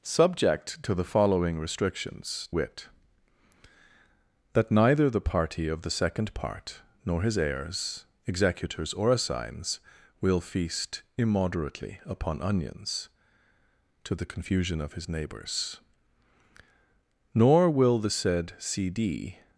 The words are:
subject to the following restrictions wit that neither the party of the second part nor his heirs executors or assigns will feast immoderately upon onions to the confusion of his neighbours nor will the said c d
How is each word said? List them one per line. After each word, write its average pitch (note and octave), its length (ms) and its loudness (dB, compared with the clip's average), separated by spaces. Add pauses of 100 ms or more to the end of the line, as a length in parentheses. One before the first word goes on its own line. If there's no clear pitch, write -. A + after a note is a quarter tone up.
subject D3+ 760 2
to G2+ 140 0
the F2+ 80 0
following F2 560 4
restrictions - 920 -6
wit - 380 -4 (1700)
that A2+ 180 2
neither B2+ 400 6
the G#2+ 80 0
party E2 480 0
of D#2+ 140 -4
the D#2+ 100 -6
second G2 420 -2
part - 480 -8 (220)
nor E2+ 180 0
his A2 160 0
heirs D2 680 -4 (200)
executors F2 680 -2
or G#2 180 2
assigns A#1+ 680 -4 (420)
will F#2 200 2
feast - 640 -6 (140)
immoderately F#2 880 -2
upon - 340 -6
onions - 720 -4 (920)
to - 100 -4
the E2+ 100 -4
confusion F2 560 -2
of D2 140 -6
his E2 120 -10
neighbours - 760 -6 (1500)
nor D3 340 6
will B2+ 300 6
the G#2 120 -2
said F2 480 0
c - 300 -4
d F2+ 500 -4 (200)